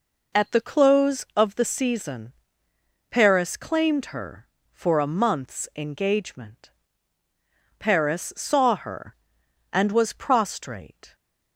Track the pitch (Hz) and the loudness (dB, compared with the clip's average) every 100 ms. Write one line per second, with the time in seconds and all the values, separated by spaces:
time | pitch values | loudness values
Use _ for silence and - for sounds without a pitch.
0 | _ _ _ 208 208 233 - - 269 277 | _ _ _ -2 0 -2 0 4 6 6
1 | 277 269 - - 214 - 240 - 254 233 | 4 -2 -4 0 0 0 -4 -2 -2 -2
2 | - 123 110 _ _ _ _ _ _ _ | -6 -10 -12 _ _ _ _ _ _ _
3 | _ 247 208 190 175 - - 320 320 294 | _ 2 4 4 0 -10 -4 0 0 -2
4 | - 131 90 101 _ _ _ _ 180 156 | -4 -10 -10 -14 _ _ _ _ 0 2
5 | 143 170 226 156 127 - - - 151 143 | 0 0 0 0 -6 -12 -12 -10 -10 -4
6 | 196 208 - - 107 110 _ _ _ _ | -2 -2 -4 -16 -18 -20 _ _ _ _
7 | _ _ _ _ _ _ _ _ 220 180 | _ _ _ _ _ _ _ _ 0 2
8 | 147 170 - - - 285 254 - - 95 | 2 -2 -8 -12 0 2 2 0 -6 -12
9 | - _ _ _ _ _ _ 180 202 220 | -14 _ _ _ _ _ _ 2 4 2
10 | 226 - - 247 202 - - 107 85 _ | 0 -4 2 2 2 -8 -12 -12 -14 _
11 | - _ _ _ _ | -20 _ _ _ _